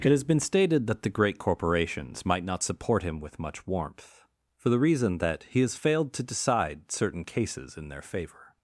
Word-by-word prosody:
It 135 - +6
has 140 -1 +6
been 155 +1 +4
stated 160 - +3
that 110 - -2
the 110 - -1
great 105 -1 +2
corporations 85 0 -1
might 90 -1 +2
not 90 0 -3
support - - 0
him 80 -3 -5
with 75 0 -14
much - - -9
warmth 90 -6 -7 0.3
for - - 0
the 120 0 +4
reason 130 - +3
that 85 -1 -1
he 125 - +2
has 130 -3 +2
failed 155 -3 +1
to 135 - -4
decide 125 0 0
certain 85 0 -2
cases - - -4
in 75 -2 -12
their 70 0 -11
favor. - - -10
110 Hz, 200 wpm, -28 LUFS, 85-140 Hz, 0.3 s, It